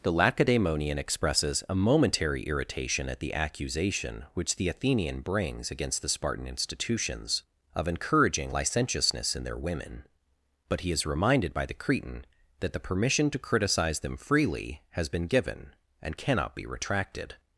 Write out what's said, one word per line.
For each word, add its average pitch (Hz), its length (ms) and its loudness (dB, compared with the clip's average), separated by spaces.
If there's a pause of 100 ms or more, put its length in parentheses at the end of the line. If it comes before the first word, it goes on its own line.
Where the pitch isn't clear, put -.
the 92 80 2
Lacedaemonian 85 840 4
expresses 71 720 0
a 92 60 0
momentary 95 680 4
irritation 67 680 -2
at 64 100 -6
the 73 160 -4
accusation 76 1000 -2
which - 220 -2
the 90 140 0
Athenian 82 520 0
brings 71 520 -2
against 67 300 -4
the 76 60 -4
Spartan 64 380 -4
institutions, 64 960 -4 (320)
of 82 140 -2
encouraging 85 640 2
licentiousness - 840 0
in 64 100 -6
their 60 120 -6
women, 69 480 -6 (640)
but 95 140 0
he 90 100 0
is 76 140 0
reminded 90 480 2
by 69 100 -2
the 67 100 -6
Cretan 64 520 -2 (340)
that 92 140 -2
the 80 60 -4
permission 131 500 2
to 139 80 -6
criticize 95 640 2
them 65 180 -6
freely 76 720 0
has 82 180 -2
been 85 180 -2
given, - 480 0 (280)
and - 160 -6
cannot 73 400 0
be 52 100 -10
retracted. - 680 -4 (220)